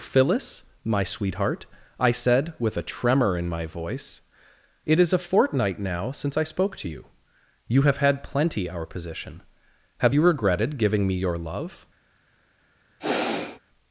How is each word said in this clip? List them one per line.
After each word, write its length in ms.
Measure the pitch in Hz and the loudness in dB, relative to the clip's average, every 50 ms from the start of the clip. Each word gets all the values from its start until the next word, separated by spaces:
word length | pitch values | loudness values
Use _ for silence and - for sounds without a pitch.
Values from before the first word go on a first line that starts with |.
"Phyllis, 600 | - - - 131 131 143 196 277 - - - - - - _ _ _ | -18 2 4 4 4 4 2 0 -2 -6 -10 -12 -14 -20 _ _ _
my 200 | 113 107 101 98 | 0 0 0 0
sweetheart," 640 | - - - 104 98 90 101 98 110 160 - - - - - - - _ - | -2 -2 -2 -2 -4 0 0 0 -2 -2 -4 -8 -20 -20 -20 -20 -20 _ 0
I 120 | 123 123 | 0 2
said, 420 | 120 - - 123 120 131 151 165 156 | 2 2 2 2 2 2 2 -2 -6
with 180 | - 117 110 - | -2 -2 -2 -2
a 80 | 90 85 | -2 -6
tremor 540 | - - - - 120 131 139 123 101 90 | -6 -8 -2 0 2 4 4 4 2 2
in 100 | 87 85 | 0 -2
my 200 | 87 85 85 82 | -2 -2 -4 -6
voice, 560 | 80 - 85 82 85 113 139 - - - - _ _ _ _ _ _ _ _ _ _ _ _ _ | -6 -6 -8 -6 -6 -6 -8 -8 -10 -12 -14 _ _ _ _ _ _ _ _ _ _ _ _ _
"it 160 | - 156 165 | 0 4 4
is 140 | 180 160 190 | 4 2 2
a 60 | 175 | -2
fortnight 600 | - - - 202 262 277 - 131 110 101 87 - | -2 0 2 2 2 2 2 0 0 0 -2 -2
now 320 | 101 95 87 87 92 123 | -4 -2 -2 -2 -4 -6
since 260 | 143 - - 143 - | -6 -4 -4 -2 -2
I 60 | 156 156 | -2 -2
spoke 320 | - - - 185 202 - | -2 0 -2 -2 -2 -2
to 120 | - - 85 | -6 -8 -8
you. 160 | 76 64 - - _ _ _ _ _ _ _ _ _ _ _ | -8 -10 -14 -20 _ _ _ _ _ _ _ _ _ _ _
You 160 | - 113 135 139 | 2 2 4 4
have 140 | 147 - | 4 2
had 260 | - 143 143 143 139 - | 4 2 2 2 0 -6
plenty 440 | - - 139 156 170 - 107 90 | -4 -2 0 0 0 0 -2 -4
our 200 | 82 87 87 82 | -4 -4 -6 -8
position. 560 | - - 92 82 85 80 - - 80 78 92 - - _ _ _ _ _ _ _ _ _ _ | -6 -8 -8 -8 -6 -8 -10 -10 -12 -14 -16 -18 -20 _ _ _ _ _ _ _ _ _ _
Have 160 | - 120 | 2 4
you 100 | 131 143 | 4 6
regretted 560 | 160 180 165 131 113 98 90 101 110 139 151 120 | 4 4 4 4 2 2 4 2 0 -2 0 0
giving 260 | 110 101 104 101 101 | 2 2 4 2 2
me 100 | 95 95 | 2 0
your 220 | 90 92 90 85 | 0 0 -2 -2
love?" 480 | 85 82 80 85 101 151 185 - - - _ _ _ _ _ _ _ _ _ _ _ _ _ _ _ _ _ _ _ _ _ _ _ - - - - - - - - - - - - _ _ _ _ _ _ | -2 -6 -6 -6 -6 -8 -8 -10 -16 -20 _ _ _ _ _ _ _ _ _ _ _ _ _ _ _ _ _ _ _ _ _ _ _ -4 -2 -2 0 0 -2 -4 -4 -6 -10 -14 -20 _ _ _ _ _ _